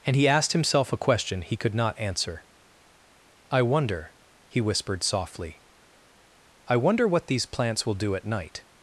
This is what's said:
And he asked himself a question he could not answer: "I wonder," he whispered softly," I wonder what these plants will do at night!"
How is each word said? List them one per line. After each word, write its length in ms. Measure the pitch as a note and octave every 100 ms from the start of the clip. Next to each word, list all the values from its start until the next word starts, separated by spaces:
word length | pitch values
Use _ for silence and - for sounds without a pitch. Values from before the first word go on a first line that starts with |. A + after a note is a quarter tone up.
And 100 | -
he 120 | C3+ C#3
asked 260 | D3 -
himself 380 | E3+ - D3 C3
a 60 | -
question 440 | - A#2 - F#2
he 160 | - A#2
could 180 | A#2
not 240 | G#2+ A2+ -
answer: 440 | G#2 F2+ - E2 - _ _ _ _ _ _ _ _ _ _
"I 100 | C3+
wonder," 520 | A#2+ D3+ B2+ F2 D#2+ _ _ _ _
he 120 | B2
whispered 440 | G#2+ G2 - F#2
softly," 580 | - G2+ F2+ - E2+ - - _ - - - _ _ _ - _ -
I 80 |
wonder 320 | B2 C#3+ A#3 A#3
what 200 | E3+ -
these 180 | B2+
plants 420 | - - A#2 A2
will 100 | -
do 200 | G2 G#2+
at 80 | F#2+
night!" 400 | G#2 A2 D#2+ - - _